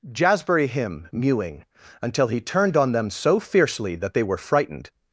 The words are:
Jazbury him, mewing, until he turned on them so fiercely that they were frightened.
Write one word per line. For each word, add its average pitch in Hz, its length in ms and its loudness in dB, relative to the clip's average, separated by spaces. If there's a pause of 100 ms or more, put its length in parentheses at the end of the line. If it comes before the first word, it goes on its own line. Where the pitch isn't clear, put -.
(100)
Jazbury 170 560 2
him, 104 440 -4
mewing, 104 540 -2 (360)
until 120 280 0
he 120 100 -2
turned 185 380 0
on 135 160 2
them 110 180 -2
so 170 300 0
fiercely 113 560 0
that 98 160 -6
they 117 100 2
were 95 140 -2
frightened. 82 540 -2 (220)